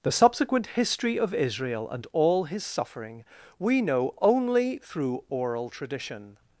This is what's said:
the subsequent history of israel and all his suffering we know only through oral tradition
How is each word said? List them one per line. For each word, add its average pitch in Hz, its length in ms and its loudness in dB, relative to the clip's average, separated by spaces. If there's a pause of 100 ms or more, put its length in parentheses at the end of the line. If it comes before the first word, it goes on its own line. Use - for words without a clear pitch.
the 143 80 0
subsequent 240 560 4
history 240 520 -2
of 202 140 0
israel 120 560 -2
and 120 220 -8
all 170 340 2
his 180 200 -8
suffering 117 580 -8 (360)
we 247 240 2
know 131 360 0
only 247 600 2
through 131 500 -4
oral 120 400 -4
tradition 117 680 -12 (220)